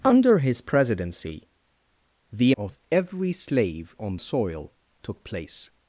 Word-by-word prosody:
Under 255 -5 +7
his 125 -4 0
presidency 90 - -1 0.8
the 125 +5 +5
of 100 -2 -9
every 185 +1 0
slave 95 - -2
on 100 -4 -6
soil 80 -2 -4 0.3
took - - -11
place. - - -6
125 Hz, 110 wpm, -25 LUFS, -, 0.8 s, Under